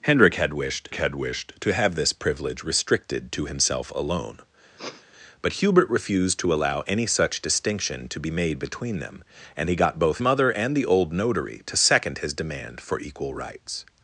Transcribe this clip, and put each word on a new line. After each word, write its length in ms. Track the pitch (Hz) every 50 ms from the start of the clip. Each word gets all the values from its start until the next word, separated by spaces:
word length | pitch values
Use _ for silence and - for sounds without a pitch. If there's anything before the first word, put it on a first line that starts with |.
| -
Hendrik 300 | - 147 139 107 90 -
had 200 | - 80 73 73
wished 360 | 71 67 67 - - _ - -
had 220 | - 80 71 69
wished 380 | 69 65 64 - - - - - -
to 140 | - 104 92
have 180 | 92 104 98 87
this 180 | 78 73 -
privilege 520 | - _ - 80 73 69 69 64 64 - -
restricted 680 | 80 76 - - - 120 - - - 65 64 62 62 -
to 120 | - 76
himself 460 | - - 69 - - 67 65 64 -
alone, 480 | - 69 71 73 87 82 57 55 - - - _ _ _ - - - - - - - - - - - - - - - _
but 180 | - 90 - -
Hubert 300 | 185 202 185 180 165 -
refused 500 | 117 110 - - 101 92 92 92 90 -
to 140 | - 90 80
allow 320 | 76 76 71 73 73 -
any 180 | - 98 113 117
such 360 | - - - 85 80 - -
distinction 680 | - 80 - - - 110 104 95 - - 69 62 62
to 120 | - - 85
be 120 | 76 80
made 280 | 80 87 87 80 78 67
between 400 | 71 71 - - 120 120 107 82
them, 220 | 60 - 64 - - _ - - - - -
and 100 | - 80
he 80 | 82 90
got 240 | 82 87 80 - 80
both 200 | 85 80 76 -
mother 300 | 123 127 139 135 135 127
and 240 | - - 110 131 147
the 100 | 147 127
old 260 | - 92 95 92 80
notary 520 | 82 90 107 123 110 85 67 53 53 50 -
to 100 | - -
second 440 | - - - 143 127 - - 71 -
his 140 | - 76 76
demand 460 | - 82 78 73 67 58 57 - -
for 220 | - - - -
equal 340 | - 73 - - 71 69 64
rights. 500 | 65 64 - - - _ - - - - - _ _